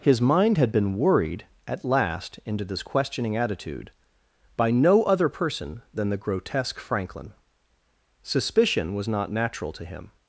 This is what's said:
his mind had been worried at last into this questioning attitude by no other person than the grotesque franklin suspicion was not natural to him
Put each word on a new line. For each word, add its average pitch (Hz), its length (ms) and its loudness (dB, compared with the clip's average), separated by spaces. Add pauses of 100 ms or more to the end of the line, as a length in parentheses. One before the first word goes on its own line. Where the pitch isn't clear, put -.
his 131 180 6
mind 170 380 4
had 127 140 4
been 101 260 2
worried 107 480 2 (220)
at - 180 -6
last 123 580 -2
into 104 220 -4
this 92 160 -6
questioning 120 560 -4
attitude 95 540 -6 (640)
by 117 160 2
no 175 320 6
other 180 240 2
person 117 540 -6 (120)
than 104 140 -2
the 101 80 0
grotesque 101 640 -4
franklin 98 540 -6 (880)
suspicion 117 720 0
was 101 160 -4
not 101 200 -2
natural 110 440 -4
to - 100 -12
him 82 280 -14 (160)